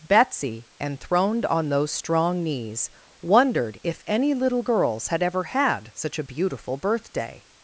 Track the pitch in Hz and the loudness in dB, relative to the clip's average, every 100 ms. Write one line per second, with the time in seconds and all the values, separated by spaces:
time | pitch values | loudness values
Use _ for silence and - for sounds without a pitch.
0 | 156 208 247 - 131 113 - - 143 139 | 6 4 4 0 -6 -6 -12 -8 -6 -6
1 | - 180 196 233 - 165 156 139 151 - | 0 2 2 0 0 0 2 0 0 -4
2 | - 165 170 180 165 135 113 113 - - | 0 2 2 0 -2 -4 -6 -6 -8 -10
3 | - - 170 214 269 170 113 107 175 160 | -20 -12 4 4 4 0 -2 -4 -6 -6
4 | - 214 285 269 262 247 226 220 143 110 | -2 0 0 2 0 0 0 2 2 0
5 | - 165 180 185 175 262 277 113 110 - | -2 0 0 0 -2 0 0 0 -6 -8
6 | 151 - 135 127 185 135 - 135 196 226 | -6 -6 -8 -2 -2 -2 -6 -4 -2 -2
7 | - - 117 123 _ _ | -4 -8 -8 -12 _ _